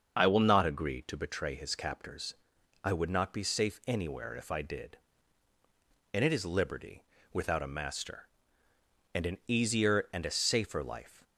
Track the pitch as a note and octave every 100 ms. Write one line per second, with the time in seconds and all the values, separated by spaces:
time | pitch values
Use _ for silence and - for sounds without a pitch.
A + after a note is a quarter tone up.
0 | _ - F#2+ G#2 G#2+ G2+ E2 C#2 D2+ B1+
1 | - D2 D2+ - D2+ C#2 D2 - D#2 C#2
2 | - D2 - - _ _ _ _ - F2
3 | E2 F#2 F#2+ A2 G2 - G#2+ - - A2+
4 | D#2+ C2 A#1 A#1+ - D#2 D2+ C#2+ - -
5 | _ _ _ _ _ _ _ _ _ _
6 | _ G2+ D3 C#3+ F#2 F#2 F2 - - -
7 | _ _ _ F#2 - E2 C#2 D2 C#2 -
8 | - - - _ _ _ _ _ _ _
9 | _ F2+ F2 F#2 - A#2+ A2+ A2+ G#2+ G#2
10 | - F2+ D#2 - - A#2+ G2+ E2 C2 A#1
11 | - - _